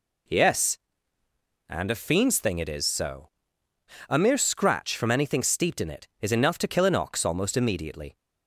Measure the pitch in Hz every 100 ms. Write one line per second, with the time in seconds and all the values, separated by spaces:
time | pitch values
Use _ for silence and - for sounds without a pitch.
0 | _ _ _ 90 175 - - - _ _
1 | _ _ _ _ _ _ _ 78 95 113
2 | - 160 262 - 107 85 78 73 - -
3 | 76 67 - _ _ _ _ _ _ -
4 | - 139 208 277 - - 196 104 - -
5 | 113 123 147 139 - - 175 - 85 73
6 | - _ 104 117 139 175 - - 190 131
7 | 71 - - 87 101 127 120 87 78 80
8 | 73 _ _ _